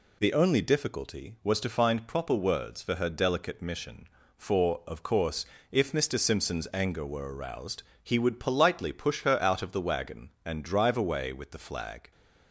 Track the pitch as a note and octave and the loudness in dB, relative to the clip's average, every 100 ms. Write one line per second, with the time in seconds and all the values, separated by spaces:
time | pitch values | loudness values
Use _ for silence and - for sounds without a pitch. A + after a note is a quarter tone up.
0 | _ _ G#2+ C#3+ F#3 C3+ E2 C#3+ - - | _ _ 2 4 6 4 4 2 2 -6
1 | C2+ C2+ C2+ A2+ G2 A2 A#2+ - A#2 A2+ | -8 -10 -14 -6 0 0 0 2 4 2
2 | A2+ E3 E3 A#2+ F#2 D#2 A1+ - - E2+ | 0 -4 0 2 2 2 -2 -10 -6 -2
3 | F2 D#2+ F#2 F2+ - - F2 E2+ - - | -2 2 2 2 -4 -8 -6 -6 -10 -14
4 | - _ _ _ - G2 F2 E2+ - E2 | -20 _ _ _ 0 4 4 2 -6 -10
5 | - A2 E2 - - - _ C3 C#3 D3+ | 0 0 0 -2 -10 -16 _ 0 2 0
6 | - A#2 - G#2 - E2+ D2+ F#2+ F#2+ E2 | 0 0 2 2 0 -4 -4 -2 -2 -2
7 | C#2+ C#2+ C#2 C2+ B1+ A#1 C#2+ - - _ | -6 -6 -8 -8 -8 -10 -10 -12 -14 _
8 | - A#2+ B2 A#2 - C3 E3 F3 E2 - | 0 4 4 2 -2 4 4 2 -6 -2
9 | D3 C#3+ C#3 C3+ F#2+ F#2+ F2+ G2 F2 C#2+ | -2 0 0 2 2 2 -2 -4 -2 -2
10 | C2 A1+ A#1+ _ E2 D#2 D2 G2 A#2 A#2+ | -4 -12 -16 _ -8 -6 0 2 4 2
11 | F#2 D2 C2 C2 C#2 - - C2+ A1 A1+ | 0 -2 -4 -8 -12 -14 -10 -8 -8 -12
12 | - _ _ _ _ | -18 _ _ _ _